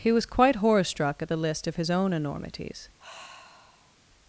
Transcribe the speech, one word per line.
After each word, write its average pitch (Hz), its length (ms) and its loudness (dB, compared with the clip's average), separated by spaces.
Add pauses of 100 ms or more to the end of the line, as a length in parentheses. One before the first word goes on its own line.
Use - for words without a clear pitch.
He 226 100 2
was 226 140 4
quite 262 300 4
horror 214 280 4
struck 143 380 -2
at 156 80 -8
the 165 80 -2
list 160 320 -2
of 160 80 -6
his 165 140 -2
own 185 240 0
enormities. - 760 -8 (1400)